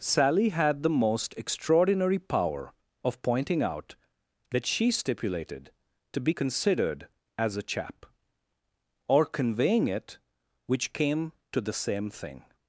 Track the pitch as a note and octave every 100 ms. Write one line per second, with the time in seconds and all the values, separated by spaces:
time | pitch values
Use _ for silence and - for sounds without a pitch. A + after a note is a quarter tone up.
0 | - - C#3 E3+ A3+ E3 D3+ C#3+ D#3+ D3+
1 | A2 A2+ - - - - - D#3+ F3+ F#3+
2 | F#3 F#2+ _ G#2+ F2 C#2+ C2 _ _ _
3 | B2+ - - B2 C#3 E3+ G#2 D2+ - -
4 | _ _ _ _ _ B2 - - A#3 A3+
5 | - A#2 G#2+ F2 D2+ C2+ C#2 _ _ _
6 | _ C#3 B2+ E3 C#3 - G#3 D#3 F2+ C#2+
7 | - _ _ - A2+ G2+ - - D#2+ -
8 | - _ _ _ _ _ _ _ _ _
9 | - C#3 D#3 - B2 A2 D3 A#3 C3 G2
10 | - - _ _ _ _ - C3 - -
11 | D3 D#3 D#3+ _ _ C3 G#2+ - - G2+
12 | G#2 - D#2 C2+ - _